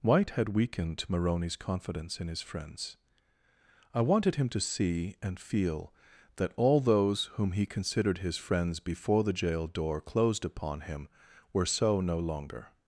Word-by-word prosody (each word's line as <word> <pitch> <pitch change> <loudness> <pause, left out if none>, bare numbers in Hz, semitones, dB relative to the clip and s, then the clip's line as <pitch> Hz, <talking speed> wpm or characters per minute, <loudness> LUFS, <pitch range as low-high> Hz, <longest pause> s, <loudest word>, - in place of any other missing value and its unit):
White 195 +5 +6
had 115 -2 0
weakened 105 -7 -1
Maroney's 85 -1 0
confidence 90 -3 -5
in 90 - -5
his 80 -1 -4
friends. - - -8 1.0
I 120 - +2
wanted 190 - +5
him 140 -5 +1
to 110 - -2
see 90 -1 0
and 95 -2 -5
feel 90 -6 -2 0.4
that - - -2
all 130 +5 +6
those 105 -5 +4
whom 100 -3 0
he 100 +2 +1
considered 100 -1 0
his 90 -4 -2
friends 85 -2 -1
before 95 +6 +1
the 100 - +1
jail 80 -2 -1
door 80 -2 -3
closed 115 +3 +1
upon 75 -1 -6
him, 75 -3 -10 0.4
were 95 -2 +2
so 105 +2 +3
no 90 -3 0
longer. 75 -4 -6
95 Hz, 160 wpm, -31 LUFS, 85-110 Hz, 1.0 s, White